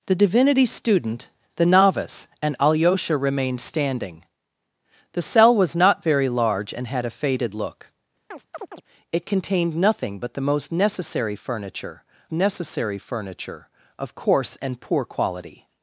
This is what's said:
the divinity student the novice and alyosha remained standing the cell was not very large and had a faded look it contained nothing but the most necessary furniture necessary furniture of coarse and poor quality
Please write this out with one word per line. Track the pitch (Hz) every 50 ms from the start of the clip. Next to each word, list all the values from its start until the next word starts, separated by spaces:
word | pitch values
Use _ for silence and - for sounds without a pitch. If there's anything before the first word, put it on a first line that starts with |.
| _
the | - 190
divinity | 175 208 180 175 240 269 277 277 262 262
student | 226 - - _ 233 208 165 113 113 113 110 - _ _ _ _ _ _
the | - 175
novice | 170 180 190 196 196 147 117 87 92 - - - _ _ _
and | - 151 147 -
alyosha | 139 151 160 160 160 175 190 190 - - 160
remained | 135 135 139 139 139 131 131 127 123
standing | - - - 156 143 139 131 120 110 92 82 80 _ _ _ _ _ _ _ _ _ _ _ _ _ _ _ _ _ _ _
the | 180
cell | 170 - - 226 220 233 247
was | 214 190 139 -
not | 170 180 196 190 - _
very | 165 147 139 135
large | 127 123 123 117 113 101 98 104 - -
and | - 127
had | 113 131 127 120
a | 120
faded | - _ - 139 131 120 127 110 95
look | 107 104 87 - _ - _ _ _ _ _ _ _ _ _ 370 - _ _ - 605 415 _ - - _ _ _ _ _ _
it | - 170 _
contained | - 202 190 180 - 196 180 170 170 156
nothing | 165 185 208 220 _ - 104 101 98
but | 104 120 _
the | 139
most | 135 143 147 147 - -
necessary | 170 170 196 214 - - 170 - - 143 117 107 104
furniture | - _ - 123 110 101 95 _ - - 90 80 82 _ _ _ _ _ _
necessary | 156 165 190 202 - - 170 - - 147 120 107 101 101
furniture | - - 127 113 101 98 92 - - - 85 78 - _ _ _ _ _ _ -
of | 139 127 _
coarse | - - 214 180 135 127 - -
and | - - 135 127 -
poor | - - 180 147 123
quality | _ - - 117 98 87 90 90 82 - - _ _ _ _